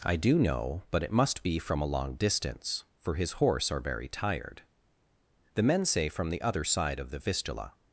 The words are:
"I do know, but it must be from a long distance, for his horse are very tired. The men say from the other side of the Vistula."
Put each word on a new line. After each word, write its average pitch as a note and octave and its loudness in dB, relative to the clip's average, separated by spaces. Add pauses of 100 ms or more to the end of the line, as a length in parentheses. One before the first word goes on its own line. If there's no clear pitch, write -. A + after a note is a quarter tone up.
"I F2 2
do A2+ 4
know, C#2 2
but E2 2
it - -4
must B2 2
be E2 0
from D2 -2
a D2 0
long C2+ -2
distance, - -2 (140)
for E2 -4
his F2 -2
horse G2 2
are C#2+ -2
very B1 -6
tired. - -6 (920)
The G#2+ 4
men F3 4
say D#2 2
from E2 -2
the E2+ -2
other D#2+ 0
side D2 0
of C2 -8
the C#2+ -6
Vistula." A1+ -4 (180)